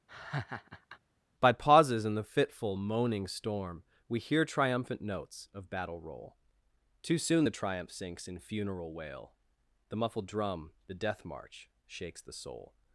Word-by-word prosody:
By 125 -1 +9
pauses, 130 -3 +8
in 105 -1 -1
the 110 - -2
fitful 105 -4 0
moaning 105 -1 -1
storm, 95 -5 -6 0.3
We 115 -1 -1
hear 155 +7 +3
triumphant 130 -5 0
notes 100 -3 -8
of 95 -2 -14
battle 90 -3 -6
roll. 80 0 -15 0.6
Too 165 - +2
soon 165 0 +4
the 150 - +5
triumph 95 -4 -5
sinks 90 -2 -9
in 90 -1 -11
funeral 95 -5 -6
wail; 80 -2 -12 0.5
The 105 - -6
muffled 110 -3 -2
drum, 95 -6 -4
the 95 - -10
death 90 - -4
march, - - -14 0.2
shakes - - -11
the - - -17
soul! - - -12
105 Hz, 145 wpm, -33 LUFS, 90-120 Hz, 0.6 s, By